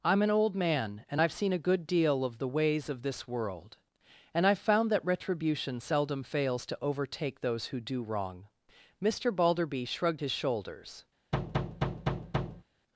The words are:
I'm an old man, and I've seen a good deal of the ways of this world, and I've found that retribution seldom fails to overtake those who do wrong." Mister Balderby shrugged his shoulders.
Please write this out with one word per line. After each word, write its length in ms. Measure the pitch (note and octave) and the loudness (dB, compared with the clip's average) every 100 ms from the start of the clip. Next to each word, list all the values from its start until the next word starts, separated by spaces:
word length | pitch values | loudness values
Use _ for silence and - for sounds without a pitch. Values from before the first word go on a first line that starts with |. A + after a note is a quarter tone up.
I'm 200 | E3 G3+ | 4 4
an 80 | G#3 | 6
old 240 | G#3+ G#3+ | 4 2
man, 500 | F#3 F3 D3 A2 G#2 - | 2 2 2 0 -6 -4
and 100 | D3 | 2
I've 120 | E3 | 2
seen 200 | - G3+ | 2 0
a 60 | F3+ | 2
good 280 | F3+ F#3 D#3 | 2 0 2
deal 380 | F3 D#3+ C#3 | 4 4 4
of 140 | B2+ A2+ | 0 -2
the 100 | C3 | -2
ways 400 | C#3+ D#3 D3+ C#3+ | 2 2 2 -2
of 140 | B2+ | -4
this 260 | C#3 - - | -4 -6 -6
world, 480 | A#2+ G#2+ F2+ G2+ - _ _ _ - _ | -2 -2 -4 -12 -20 _ _ _ -20 _
and 140 | E3 F#3 | 2 2
I've 100 | G3+ | 2
found 320 | - G#3+ A3+ | 4 4 4
that 140 | G#3 | 0
retribution 800 | E3+ F3+ - E3+ D#3 D3+ - B2 | 2 -2 -2 0 0 0 -2 -6
seldom 440 | - D3 C#3+ C#3 | 0 0 0 -2
fails 440 | C3 D3+ C3+ B2 - | -2 0 0 0 -4
to 100 | - | -4
overtake 580 | D3 C#3 C#3 - D3 - | -2 -2 -4 -4 -6 -2
those 260 | B2+ A#2 - | -2 -2 -4
who 140 | B2+ | -6
do 220 | A2+ C3 | -4 -4
wrong." 440 | A2 G#2+ F#2+ F2+ G2 _ _ - - _ | -2 -2 -2 -8 -18 _ _ -20 -20 _
Mister 320 | G3+ A3 B3 | -2 0 -2
Balderby 540 | F3+ E3+ E3+ D#3+ C3+ B2 | 4 4 4 0 -2 -4
shrugged 340 | - E3+ D#3+ | -2 -2 0
his 140 | C#3 | -4
shoulders. 720 | - C#3+ A2+ F#2+ D#2 - - _ _ _ - - - - - - - - - - - - - _ _ _ | -2 0 0 -4 -12 -14 -20 _ _ _ -4 -2 -4 -4 -4 -4 -2 -4 -4 -4 -4 -4 -10 _ _ _